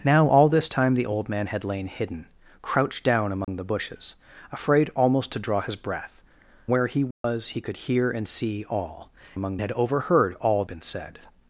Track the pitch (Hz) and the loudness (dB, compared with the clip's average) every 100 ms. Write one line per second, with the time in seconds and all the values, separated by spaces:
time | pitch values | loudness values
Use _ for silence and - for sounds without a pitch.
0 | 143 151 151 135 151 160 - - 131 127 | 6 6 6 6 6 4 2 2 2 2
1 | 117 104 107 104 101 107 98 98 95 - | 0 -4 -2 -4 -2 -4 -4 -6 -6 -6
2 | 104 85 - _ - - - 139 135 - | -6 -6 -12 _ -20 -16 -2 0 0 0
3 | 131 117 104 95 95 92 95 104 - - | 2 2 0 -4 -4 -6 -4 -4 -4 -10
4 | - - - - - - - 147 151 - | -12 -12 -20 -20 -14 -6 4 4 4 2
5 | 127 131 - 120 110 101 95 101 101 87 | 2 2 0 -4 0 -2 -2 -8 -6 -8
6 | - - _ _ _ - - 127 123 139 | -10 -20 _ _ _ -14 0 0 2 0
7 | 135 - 120 117 - 120 - 98 - 123 | -2 -4 -4 -2 -4 -6 -8 -10 -2 0
8 | 123 113 107 - 113 104 107 107 82 90 | 0 -2 -4 -2 -4 -4 -4 -4 -4 -10
9 | - - - 95 98 95 101 - 120 143 | -20 -20 -14 -6 -6 -4 -4 0 0 0
10 | - 170 98 - 113 101 98 80 - 95 | 4 4 4 0 0 0 -2 -6 -8 -8
11 | - - - _ | -10 -18 -20 _